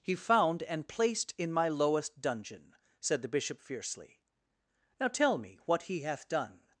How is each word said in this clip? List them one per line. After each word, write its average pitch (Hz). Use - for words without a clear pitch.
"He 185
found 170
and 156
placed -
in 170
my 165
lowest 147
dungeon," 107
said 143
the 123
Bishop 135
fiercely. -
"Now 254
tell 254
me 98
what 170
he 180
hath 147
done." 113